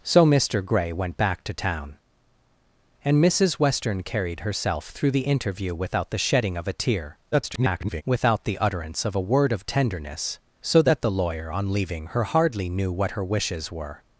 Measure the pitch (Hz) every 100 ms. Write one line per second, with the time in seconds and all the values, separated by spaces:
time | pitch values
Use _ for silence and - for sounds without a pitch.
0 | - 175 160 143 - 104 92 107 85 85
1 | 90 - 104 90 - - 95 80 73 69
2 | _ _ _ _ _ _ _ _ _ _
3 | 143 147 175 - 190 - 143 - 113 95
4 | - 113 90 82 110 101 104 78 - -
5 | 143 135 139 139 107 90 92 85 92 101
6 | - 107 - 131 107 87 85 - - 101
7 | 73 - _ 147 - - 123 90 101 78
8 | 127 127 120 110 - 95 104 92 80 78
9 | 107 95 92 135 139 104 - 139 127 90
10 | 73 78 - - _ _ - 165 139 -
11 | 113 95 87 80 78 87 98 101 87 82
12 | 80 120 107 160 165 110 90 92 95 90
13 | 98 - 92 104 - 85 80 82 76 76
14 | _